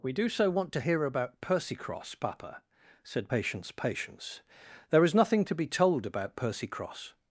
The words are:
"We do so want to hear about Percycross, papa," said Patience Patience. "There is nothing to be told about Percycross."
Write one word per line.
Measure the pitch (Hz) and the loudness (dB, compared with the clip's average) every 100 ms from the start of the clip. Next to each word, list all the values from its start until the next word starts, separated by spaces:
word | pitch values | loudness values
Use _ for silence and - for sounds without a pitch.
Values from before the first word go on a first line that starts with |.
"We | 131 | -2
do | 131 226 | 0 0
so | - 202 | 4 2
want | 180 180 | 2 -2
to | 151 | -2
hear | 131 165 | 2 2
about | 143 131 123 _ | 2 0 -4 _
Percycross, | - 180 - 123 - 87 - - | 0 0 0 -8 -8 -10 -10 -6
papa," | 107 - - - _ _ _ _ | -6 -6 -14 -16 _ _ _ _
said | - 123 | -6 -6
Patience | 101 117 104 98 85 | 0 -2 -2 -6 -12
Patience. | - 123 - - - - - _ - - - _ | -6 -4 -4 -10 -12 -14 -16 _ -20 -20 -20 _
"There | 160 | 6
is | 165 | 6
nothing | 196 220 220 | 6 4 4
to | 190 | 2
be | 160 | -2
told | 151 - 185 147 | -2 4 4 4
about | 101 101 98 | -2 -4 -6
Percycross." | - 120 104 104 - - - - _ _ | -4 -4 -4 -8 -8 -10 -12 -16 _ _